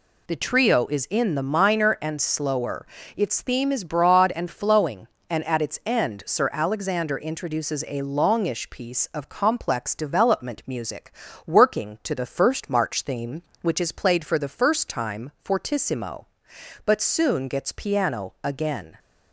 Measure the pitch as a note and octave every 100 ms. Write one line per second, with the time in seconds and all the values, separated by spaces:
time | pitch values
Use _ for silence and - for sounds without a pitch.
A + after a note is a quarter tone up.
0 | _ _ - E3 - B3+ B3+ C3+ B2 C#3+
1 | - A3 A3+ C#3+ C3+ D#3 G3+ A3 G#3+ -
2 | D#3 D3+ - - C#3+ C3 A#2+ F2+ - -
3 | - - G3+ - - B3+ C#4 C4+ F3 E3+
4 | F3 F#3 F#3 - F3 - G#3 G#3+ E3 G2
5 | A#2 _ _ D#3+ D3 D#3+ D3+ - - B3
6 | D3 G2+ - - C#3 D3+ E3 G#3 F#3+ F3
7 | D#3+ C#3 D#3+ D#3+ E3+ D#3 D#3 D3 - C#3+
8 | C#3 C#3+ E3+ A3+ F3+ A2+ - - A#2+ B2
9 | - D3+ - - G3+ A#3+ - B2 - -
10 | D3 E3+ A#3+ - B2 A2+ - B2+ A2+ F#2
11 | - - - - - E3+ B3 - G#2 G#2+
12 | - B2+ B2 - D3+ - - B2+ A2+ -
13 | - B2 A#2 D3+ _ _ E3+ D#3+ E3+ -
14 | F#3+ F3+ D#3 D#3 C#3+ - C4+ D#4 - -
15 | A2+ G#2 B2+ _ - F#3+ - D4 - C3
16 | F#2+ C2 - _ _ - - - - G#3+
17 | - - D#4+ D#3 C3 C3+ - - G#3 G3+
18 | F3+ A#2 F#2+ _ C#3+ C3+ D#3 B2+ D#2+ -
19 | _ _ _